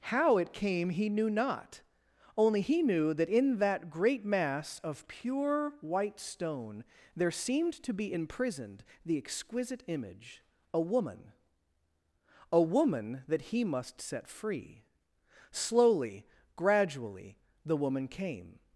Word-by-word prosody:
How 305 +8 +5
it 175 -1 -1
came 180 -4 0
he 205 +5 0
knew 215 +1 +2
not. 225 +5 -2 0.6
Only 215 -1 +5
he 300 - +2
knew 160 - +3
that 165 +2 +1
in 240 +2 +4
that 195 -5 +1
great 220 - +2
mass 155 -8 0
of 155 -4 -8
pure 290 +3 -1
white 195 +4 -2
stone 140 - -7 0.3
there 175 0 +2
seemed 310 - 0
to 250 - -3
be 205 +1 -4
imprisoned 155 - -4 0.2
the 165 -2 0
exquisite 245 - -5
image 120 - -9 0.3
a 165 - +4
woman, 230 +10 -2 1.2
a 170 - +8
woman 160 - +2
that 160 +1 0
he 235 +1 -1
must 125 - -4
set - - -7
free. 215 -1 -7 0.7
Slowly, 180 - +4 0.3
gradually, 135 - +1 0.3
the 160 0 +1
woman 135 -2 -1
came. 130 - -8
180 Hz, 130 wpm, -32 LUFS, 145-225 Hz, 1.2 s, a